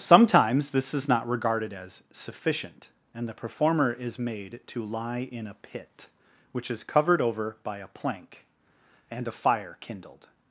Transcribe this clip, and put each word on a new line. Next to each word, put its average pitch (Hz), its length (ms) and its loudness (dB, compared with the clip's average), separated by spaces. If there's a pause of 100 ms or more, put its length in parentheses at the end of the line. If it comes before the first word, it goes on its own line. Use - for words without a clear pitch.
Sometimes 147 680 8
this 135 240 -2
is 131 120 -2
not 117 220 2
regarded 113 420 -2
as 92 300 -14 (100)
sufficient, - 800 -6 (240)
and 117 160 -6
the 110 60 -12
performer 147 580 0
is 120 240 -8
made 113 480 -8
to - 180 -6
lie 117 480 -6
in 117 140 -10
a 104 80 -12
pit, - 540 -16 (440)
which 123 200 -6
is 110 120 -6
covered 156 380 2
over 110 420 -4
by 104 140 -6
a 98 100 -14
plank, 98 560 -10 (680)
and 117 160 -6
a 113 40 -4
fire 107 480 0
kindled. 90 480 -14 (240)